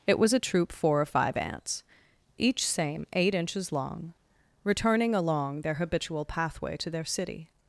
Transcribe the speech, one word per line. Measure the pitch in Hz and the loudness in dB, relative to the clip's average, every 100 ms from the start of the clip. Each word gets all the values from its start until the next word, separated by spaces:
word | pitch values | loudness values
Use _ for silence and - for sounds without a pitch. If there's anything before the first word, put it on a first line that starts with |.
| - | 2
It | 190 | 4
was | 220 | 4
a | 247 | 4
troop | - 180 170 | 2 2 0
four | - 160 147 | 0 2 2
or | |
five | 147 131 127 - | 2 2 2 0
ants, | 82 - - - _ - _ _ _ - | -4 -8 -8 -8 _ -20 _ _ _ 0
each | 233 - - | 0 2 -2
same | - 151 156 151 | 0 -2 -4 -4
eight | 185 180 | 0 2
inches | 190 170 196 180 | 2 -2 -4 -4
long, | 147 131 - 165 - _ _ _ _ | -4 -4 -8 -12 -16 _ _ _ _
returning | 202 196 226 220 233 | -2 2 4 4 4
along | 214 165 151 139 147 | 2 2 2 0 -2
their | 156 151 | -4 -2
habitual | 170 165 - 156 151 | 0 -2 -2 -6 -4
pathway | - 160 - - - | -2 -4 -4 -6 -4
to | 175 | -4
their | 160 | -4
city. | 160 - 180 160 160 _ | -4 -4 -4 -8 -14 _